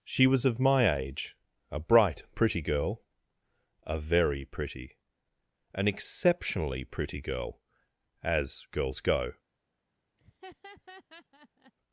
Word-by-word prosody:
She 130 - +4
was 130 0 +3
of 125 -2 +2
my 130 - +5
age, 70 0 -6 0.3
a 75 - -5
bright, 95 -1 +4
pretty 110 -7 +1
girl 75 -1 -2 0.8
a 80 +1 -4
very 75 -3 +1
pretty, 65 -1 -9 0.7
an 95 +1 -1
exceptionally 95 - +1
pretty - - -6
girl, - - -6 0.6
as 70 - 0
girls 65 - -2
go. 60 -1 0
80 Hz, 95 wpm, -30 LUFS, -, 0.8 s, my